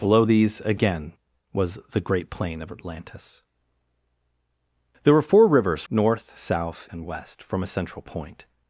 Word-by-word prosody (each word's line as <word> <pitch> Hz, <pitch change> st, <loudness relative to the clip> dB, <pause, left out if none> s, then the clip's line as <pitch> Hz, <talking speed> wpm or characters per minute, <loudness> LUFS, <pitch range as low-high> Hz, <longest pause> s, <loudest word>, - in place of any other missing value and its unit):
Below 110 Hz, +3 st, +5 dB
these, 110 Hz, -1 st, +3 dB
again, 95 Hz, -7 st, -2 dB, 0.4 s
was 95 Hz, -1 st, -2 dB, 0.2 s
"the 110 Hz, -, -2 dB
great 90 Hz, -2 st, -3 dB
plain 80 Hz, -2 st, -7 dB
of -, -, -15 dB
Atlantis." 85 Hz, -1 st, -15 dB, 1.6 s
There 145 Hz, -, +7 dB
were 155 Hz, -, +6 dB
four 215 Hz, +8 st, +7 dB
rivers 100 Hz, -, +2 dB
north, 110 Hz, +1 st, -1 dB
south, 85 Hz, -1 st, -3 dB
and 85 Hz, -2 st, -12 dB
west 85 Hz, -2 st, -12 dB
from -, -, -5 dB
a -, -, -7 dB
central -, -, -5 dB
point. -, -, -14 dB
100 Hz, 145 wpm, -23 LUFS, 85-110 Hz, 1.6 s, There